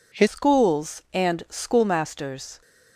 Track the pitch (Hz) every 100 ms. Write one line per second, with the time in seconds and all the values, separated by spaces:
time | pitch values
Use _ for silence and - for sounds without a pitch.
0 | _ - 208 - 285 277 214 147 156 -
1 | _ 185 180 170 - - - 240 214 170
2 | 156 - 139 135 - - _ _ _